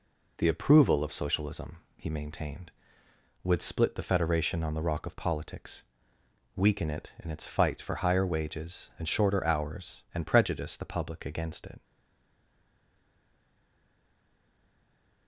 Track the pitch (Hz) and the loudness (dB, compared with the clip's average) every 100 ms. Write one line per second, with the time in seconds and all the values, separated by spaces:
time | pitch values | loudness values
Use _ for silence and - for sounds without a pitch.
0 | _ _ _ - 85 78 - 151 107 73 | _ _ _ 0 0 2 6 6 8 4
1 | 73 - 73 - 73 - 71 - _ _ | 2 -2 -2 -2 -4 -6 -8 -14 _ _
2 | 80 78 73 - 76 71 87 _ _ _ | -6 -4 -6 -6 -8 -8 -14 _ _ _
3 | _ _ _ _ 90 87 - - - - | _ _ _ _ 0 2 2 2 0 0
4 | - 90 82 82 80 85 78 78 80 76 | 0 0 2 2 0 -2 -2 -2 -2 -2
5 | - - 87 76 76 - - - _ _ | -4 -4 -2 -2 -4 -12 -10 -12 _ _
6 | _ _ _ _ _ - 101 101 78 76 | _ _ _ _ _ 2 2 2 -2 -4
7 | - - 82 78 - - 85 - - - | -8 -12 -8 -4 -2 2 2 0 -8 -2
8 | 90 92 95 80 78 78 82 - - - | 2 2 2 0 -2 -6 -8 -10 -12 -6
9 | 82 - 104 98 80 76 76 82 - - | -4 2 4 4 2 2 0 -6 -12 -16
10 | _ 90 80 120 - 78 76 - - - | _ -6 4 4 4 -2 -4 -6 -4 -4
11 | 82 80 - 78 82 - - - _ _ | -4 -6 -6 -4 -4 -6 -10 -16 _ _
12 | _ _ _ _ _ _ _ _ _ _ | _ _ _ _ _ _ _ _ _ _
13 | _ _ _ _ _ _ _ _ _ _ | _ _ _ _ _ _ _ _ _ _
14 | _ _ _ _ _ _ _ _ _ _ | _ _ _ _ _ _ _ _ _ _
15 | _ _ | _ _